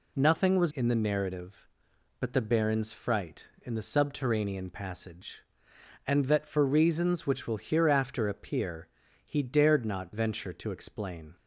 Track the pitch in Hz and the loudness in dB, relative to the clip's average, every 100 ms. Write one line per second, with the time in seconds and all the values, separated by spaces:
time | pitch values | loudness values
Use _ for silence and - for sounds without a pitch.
0 | _ 135 143 160 190 190 170 139 120 117 | _ 2 2 4 2 4 2 2 0 2
1 | 107 101 95 90 90 - _ _ _ _ | 2 2 0 -4 -10 -16 _ _ _ _
2 | _ _ 123 131 107 113 107 110 107 - | _ _ -2 -2 2 2 2 0 -2 -6
3 | - 110 87 - - _ - 110 - 147 | -2 -2 -2 -14 -20 _ -6 -6 0 0
4 | 143 - 131 110 101 95 92 - 95 90 | 0 -2 0 0 0 -4 -6 -8 -10 -10
5 | 92 87 - - _ _ _ - - - | -12 -14 -16 -18 _ _ _ -20 -20 -10
6 | - 143 131 151 - 151 139 151 165 160 | 0 0 4 0 2 2 4 4 4 2
7 | 175 175 143 131 - 110 - 160 160 143 | 0 0 -2 -2 -2 -6 0 2 4 2
8 | 127 - 104 - - 135 95 82 - _ | 0 -2 -2 -2 -4 -4 -2 -6 -14 _
9 | _ _ _ 151 127 147 147 151 110 98 | _ _ _ -4 0 4 4 4 2 -4
10 | 92 107 113 107 - - 113 92 - - | -6 -2 -2 -2 -8 -6 -6 -6 -8 -6
11 | 98 85 78 80 | -6 -8 -12 -18